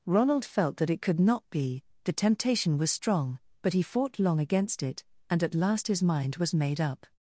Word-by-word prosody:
Ronald 250 +9 +4
felt 185 -9 -1
that 160 0 0
it 165 - -1
could 180 -3 0
not 225 +5 +4
be. 135 -5 -3 0.2
The 180 - 0
temptation 210 - +2
was 160 0 +1
strong, 150 - 0 0.2
but 190 - 0
he 185 -1 +3
fought 250 +9 -2
long 180 -6 +2
against 190 +8 0
it, 135 -2 -5 0.3
and 175 -1 +1
at 165 - -1
last 195 +7 +1
his 205 -4 0
mind 145 -6 0
was 175 -1 0
made 145 0 0
up. 145 -4 -3
175 Hz, 205 wpm, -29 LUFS, 155-210 Hz, 0.3 s, Ronald